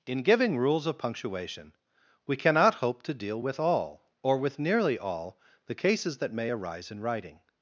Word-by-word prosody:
In 130 +1 -3
giving 230 - +5
rules 150 +6 +2
of 160 - -1
punctuation 95 -7 -7 0.5
we 140 - -1
cannot 160 +10 +5
hope 120 0 -2
to 160 - -4
deal 110 -3 -6
with 135 +4 -4
all, 170 +2 0
or 135 0 +3
with 140 +1 -3
nearly 195 +9 +2
all, 90 -2 -7 0.3
the - - -6
cases 185 -6 0
that - - -4
may 115 +1 -3
arise 90 -4 -7
in 105 - -12
writing. 105 -9 -5
130 Hz, 180 wpm, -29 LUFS, 110-160 Hz, 0.5 s, giving